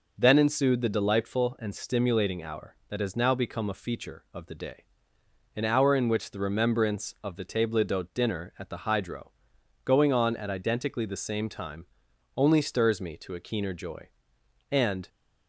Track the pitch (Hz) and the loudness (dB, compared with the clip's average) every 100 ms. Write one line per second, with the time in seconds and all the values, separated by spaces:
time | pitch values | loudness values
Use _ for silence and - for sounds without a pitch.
0 | _ - 120 143 147 - 135 123 117 104 | _ 4 6 8 4 2 2 2 0 0
1 | 101 110 - 131 123 120 110 98 - 123 | 2 2 0 -2 -2 -2 -8 -8 -2 2
2 | 123 113 101 90 80 76 - _ _ 101 | 2 2 2 -2 -8 -10 -12 _ _ -4
3 | 101 101 123 127 123 - 104 98 - 117 | -2 0 0 2 -2 -2 -4 -4 -6 -6
4 | - 71 _ 95 85 82 82 - _ _ | -8 -14 _ -14 -12 -10 -10 -12 _ _
5 | _ _ _ _ _ - 110 120 139 139 | _ _ _ _ _ -4 0 2 4 2
6 | 120 113 - 98 98 104 117 113 110 104 | 2 0 -2 -4 -2 2 2 2 0 -2
7 | - - 104 90 92 113 113 113 98 95 | -8 -10 -10 -8 -6 -2 0 2 2 0
8 | 87 - 123 82 85 - 95 87 - 107 | -2 -2 0 -2 -8 -14 -12 -8 -2 -2
9 | 90 71 - _ _ _ _ _ - 135 | -2 -12 -14 _ _ _ _ _ 2 4
10 | 147 127 117 113 104 95 113 123 143 - | 6 4 2 0 -4 -2 -2 0 -2 -4
11 | 110 95 - 107 107 - 85 76 - _ | -4 -6 -4 -4 -4 -6 -10 -10 -16 _
12 | _ _ _ - 147 160 - 127 113 95 | _ _ _ 0 4 4 2 2 2 2
13 | 90 80 - 90 - 107 98 87 87 78 | -4 -10 -10 -10 -6 -4 -4 -4 -8 -10
14 | - _ _ _ _ _ _ 139 117 95 | -16 _ _ _ _ _ _ 0 0 -2
15 | 87 _ _ _ | -8 _ _ _